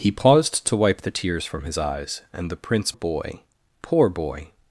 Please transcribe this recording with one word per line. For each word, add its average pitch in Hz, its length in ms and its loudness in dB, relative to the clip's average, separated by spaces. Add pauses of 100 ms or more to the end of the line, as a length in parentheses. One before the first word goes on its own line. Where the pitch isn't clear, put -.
He 101 80 4
paused 139 560 4
to - 100 0
wipe 104 260 2
the 104 120 -6
tears 87 320 -4
from 71 200 -10
his 80 120 -6
eyes, 73 460 -6 (100)
and 85 180 -6
the - 60 -6
prince - 400 -2
boy! - 520 -6 (400)
Poor 156 260 4
boy!" 78 400 -6 (220)